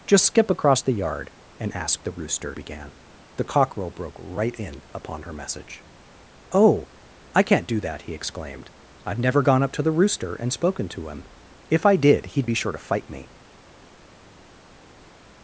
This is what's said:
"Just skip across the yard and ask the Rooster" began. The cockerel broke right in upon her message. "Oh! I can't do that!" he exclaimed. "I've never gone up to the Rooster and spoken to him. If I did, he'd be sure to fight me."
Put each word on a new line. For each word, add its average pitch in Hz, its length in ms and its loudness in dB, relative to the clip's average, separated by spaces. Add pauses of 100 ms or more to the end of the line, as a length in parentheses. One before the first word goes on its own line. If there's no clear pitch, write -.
"Just 196 180 6
skip - 240 2
across 147 320 2
the 127 140 0
yard 78 340 -4 (300)
and 107 160 -4
ask - 280 -6
the 95 80 -4
Rooster" 76 440 -8
began. 76 400 -12 (460)
The - 80 -2
cockerel 107 460 0
broke 82 280 -10
right 92 380 -4
in 76 260 -10 (100)
upon 80 300 -10
her 82 100 -12
message. - 520 -12 (640)
"Oh! 185 380 4 (440)
I - 100 4
can't 98 240 2
do 113 120 0
that!" 82 220 -6
he 87 120 -10
exclaimed. 73 580 -10 (340)
"I've 104 140 -4
never 127 220 4
gone 131 220 4
up 135 100 -2
to 143 100 -4
the 156 100 2
Rooster 156 420 0
and 120 160 -2
spoken 165 380 -2
to 80 180 -8
him. 73 220 -12 (400)
If - 160 0
I 202 100 8
did, 135 400 4
he'd 131 120 0
be 117 100 0
sure 98 180 -4
to - 60 -8
fight - 320 -4
me." 67 180 -14 (2250)